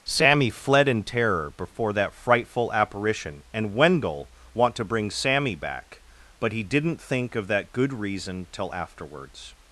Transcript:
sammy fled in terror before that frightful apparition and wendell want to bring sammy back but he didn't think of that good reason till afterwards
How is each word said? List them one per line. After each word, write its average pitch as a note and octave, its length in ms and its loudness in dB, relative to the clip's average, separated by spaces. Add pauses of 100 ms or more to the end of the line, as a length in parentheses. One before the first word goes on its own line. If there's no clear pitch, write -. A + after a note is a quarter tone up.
sammy C#3+ 460 4
fled C#3 380 4
in A#2 160 2
terror F#2+ 520 0
before G#2+ 380 -4
that G2+ 220 0
frightful A#2+ 580 0
apparition G#2 720 -2 (100)
and A2 220 -4
wendell A2+ 560 2 (220)
want A#2+ 240 2
to A#2 80 -2
bring G#2+ 260 -2
sammy C3+ 440 0
back C#2 480 -10 (360)
but A2+ 140 0
he A2+ 100 -4
didn't D3 380 0
think B2+ 340 -4
of G2+ 140 -4
that G2+ 240 0
good C3+ 180 0
reason G2 640 -6
till F#2+ 200 -6
afterwards D2+ 840 -12 (160)